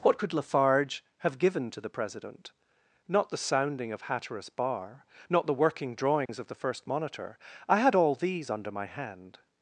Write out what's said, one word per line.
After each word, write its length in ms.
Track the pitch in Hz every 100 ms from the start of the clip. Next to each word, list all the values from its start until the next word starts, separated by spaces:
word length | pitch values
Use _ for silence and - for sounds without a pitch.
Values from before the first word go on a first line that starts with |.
What 160 | 254 -
could 160 | 196
Lafarge 720 | 156 - 143 135 135 143 - _ _
have 180 | 170 131
given 320 | 180 185 120
to 100 | -
the 80 | 113
President? 600 | - 104 113 104 - - _ _ _ _ _ -
Not 240 | 196 -
the 80 | -
sounding 540 | - 139 143 139 117
of 100 | 107
Hatteras 460 | - 123 - 110 -
Bar. 560 | - 127 117 95 131 _ - -
Not 200 | 175 160
the 60 |
working 420 | 135 156 - 135 117
drawings 420 | 135 151 127 113
of 100 | 110
the 80 | -
first 300 | 135 120 -
monitor. 540 | 139 156 - 95 - - - -
I 100 | 202
had 160 | 262 202
all 180 | 160
these 360 | 131 180 180 139
under 200 | 107 104
my 160 | 101 101
hand. 540 | - 123 92 92 - _ _